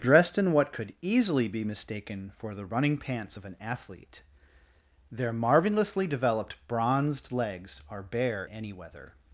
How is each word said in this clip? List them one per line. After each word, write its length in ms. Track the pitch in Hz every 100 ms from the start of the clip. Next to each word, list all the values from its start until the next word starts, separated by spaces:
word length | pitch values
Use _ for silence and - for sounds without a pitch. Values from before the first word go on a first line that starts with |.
Dressed 380 | 120 151 175 -
in 120 | 190
what 220 | 151 139
could 220 | - 107 -
easily 440 | 180 240 208 143 113
be 160 | 110
mistaken 680 | 107 104 - 104 - 101 98
for 200 | - 110
the 100 | 101
running 320 | 98 113 143 147
pants 400 | - 123 98
of 100 | 104
an 120 | 95 92
athlete, 640 | 107 127 - 95 - - - - - - - _ _ _ _
their 220 | 117 123
marvelously 760 | 113 117 147 190 208 202 196 190
developed 480 | 135 123 110 101 - -
bronzed 640 | 117 117 135 147 139 -
legs 480 | 123 110 92 90 - -
are 100 | 101
bare 440 | 95 117 127 104
any 300 | 92 107 107
weather. 400 | 92 82 82 67 - _